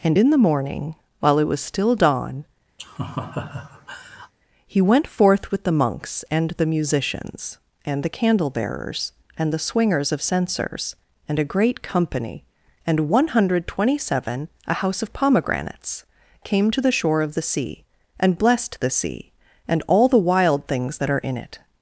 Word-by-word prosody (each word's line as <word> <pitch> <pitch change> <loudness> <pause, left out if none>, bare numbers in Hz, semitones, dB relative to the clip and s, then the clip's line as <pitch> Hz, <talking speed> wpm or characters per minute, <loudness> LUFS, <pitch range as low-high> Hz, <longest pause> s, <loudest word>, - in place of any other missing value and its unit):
And 165 0 +3
in 225 +10 +6
the 310 - +5
morning, 150 - +1 0.2
while 145 0 +4
it 150 - +3
was 145 - -2
still 210 +9 +1
dawn, 145 - +1 2.2
he 195 - +1
went 235 - +5
forth 195 -2 +4
with 195 - -3
the 180 - +1
monks 150 -4 -1
and 160 +1 0
the 165 -2 0
musicians, 155 -3 -2 0.3
and 140 -1 -3
the 165 - -1
candle 220 - +1
bearers 115 -5 -5 0.3
and 160 -1 -1
the 160 - -1
swingers 160 -5 +1
of 150 - -2
censers, 180 +2 -2 0.3
and 150 0 -2
a 155 - +2
great 210 - 0
company, 145 - -3 0.4
and 155 -2 +1
one 250 - +4
hundred 185 - +2
twenty 260 +9 -1
seven 135 +2 -3 0.2
A 165 - 0
House 190 +2 -2
of 225 - -5
Pomegranates. 275 -1 -1 0.4
came 205 +1 +2
to 245 - 0
the 265 -1 +3
shore 155 -9 +2
of 155 -1 -4
the 165 - -2
sea, 165 - -4 0.3
and 185 -2 +2
blessed 240 +2 +2
the 125 - 0
sea, 60 - -3 0.4
and 165 -1 +1
all 205 +10 +6
the 255 -2 +6
wild 180 -6 +3
things 130 0 -3
that 140 0 -3
are 140 -1 +1
in 130 -2 -5
it. 120 - -12
165 Hz, 165 wpm, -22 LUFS, 145-205 Hz, 2.2 s, in